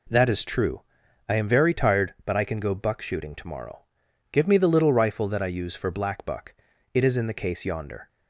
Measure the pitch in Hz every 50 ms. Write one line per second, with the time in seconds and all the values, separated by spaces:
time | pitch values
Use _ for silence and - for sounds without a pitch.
0 | _ - 117 120 127 120 107 - - - - - 104 82 60 - _ _ _ _
1 | _ _ _ _ _ - 107 110 107 101 120 131 156 170 160 - - 113 98 98
2 | 98 90 - _ - - 95 101 104 - 113 110 101 101 98 98 - 107 - -
3 | - - 95 80 76 76 73 - - 87 76 65 58 55 - - _ _ _ _
4 | _ _ _ _ _ _ - 147 156 190 202 190 185 175 160 160 160 151 131 117
5 | 113 110 - - 107 98 104 98 95 92 90 90 87 87 - - - 95 80 101
6 | 101 98 98 - - - 67 53 _ - _ _ _ _ _ _ _ _ _ 123
7 | 127 131 123 123 113 113 107 - - 92 87 - - 95 85 80 76 69 58 53
8 | - _ _ _ _